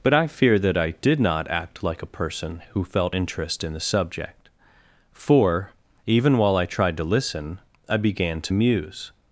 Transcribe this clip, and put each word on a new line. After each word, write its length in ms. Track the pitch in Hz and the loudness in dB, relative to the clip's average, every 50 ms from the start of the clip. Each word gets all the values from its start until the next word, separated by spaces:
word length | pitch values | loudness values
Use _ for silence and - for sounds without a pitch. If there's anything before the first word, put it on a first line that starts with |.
| - | 2
But 100 | 131 143 | 2 2
I 140 | 151 165 | 2 2
fear 320 | 151 - - 139 123 110 101 | -2 0 2 4 4 6 4
that 180 | 95 95 85 | 2 2 0
I 140 | 87 82 82 | 0 -2 -2
did 280 | 80 _ - 127 160 151 | -4 _ 0 0 2 2
not 300 | 117 90 80 80 80 - | 2 2 0 -2 -4 -4
act 340 | 82 85 82 - _ - - | -6 -6 -6 -8 _ -6 -6
like 180 | 87 80 - | -6 -4 -6
a 60 | - | -12
person 540 | - - - 87 78 - - - 80 82 82 - _ | -16 -8 -6 -6 -6 -6 -8 -10 -10 -10 -12 -16 _
who 120 | - 101 92 | -6 -6 -6
felt 320 | - - 101 87 90 | -2 -2 -2 -2 0
interest 500 | - 92 92 - - - 80 78 - - | -2 -2 -4 -4 -4 -8 -6 -6 -6 -8
in 120 | - 82 78 | -6 -8 -8
the 60 | 78 | -6
subject; 680 | - - - 101 90 85 - - 78 - - _ _ - _ _ _ _ _ _ _ _ _ _ _ _ | -6 -2 -2 -2 -2 -4 -6 -10 -12 -12 -14 _ _ -20 _ _ _ _ _ _ _ _ _ _ _ _
for, 600 | _ - - - 147 139 107 92 85 90 98 - _ _ _ _ _ _ _ | _ -12 2 4 4 6 6 4 2 0 -4 -8 _ _ _ _ _ _ _
even 320 | 120 113 120 120 147 135 117 | 2 2 4 4 4 4 4
while 180 | 104 101 95 | 4 4 4
I 80 | 92 87 | 2 0
tried 320 | - - - 98 90 82 | -2 0 0 0 0 0
to 80 | 76 80 | -2 -2
listen, 540 | 80 101 131 131 - - 80 76 76 90 92 _ _ _ _ _ | 0 0 0 -2 -4 -8 -8 -8 -8 -10 -12 _ _ _ _ _
I 80 | - 110 | -2 -2
began 420 | 107 104 107 95 - 92 82 82 80 | 0 0 0 0 0 -2 -2 -2 -6
to 120 | - - | -4 -2
muse. 640 | 95 101 113 123 117 92 78 87 - - - - _ _ _ _ | 0 2 2 2 2 0 -4 -6 -14 -16 -18 -18 _ _ _ _